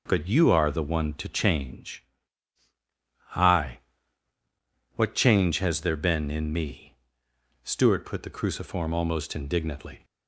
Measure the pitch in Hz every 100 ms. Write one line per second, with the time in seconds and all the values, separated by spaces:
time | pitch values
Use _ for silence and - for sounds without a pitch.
0 | - 90 85 127 151 85 76 76 76 82
1 | 78 73 85 - 107 78 67 - - -
2 | _ _ _ _ _ _ _ _ _ _
3 | _ _ _ - 90 87 71 60 _ _
4 | _ _ _ _ _ _ _ _ _ -
5 | 110 - 127 104 90 - 92 78 87 76
6 | 87 80 73 78 78 80 76 - - _
7 | _ _ _ _ _ _ - - 123 92
8 | - 92 - - 101 - 87 90 80 82
9 | 85 80 - 78 71 87 80 71 67 -
10 | _ _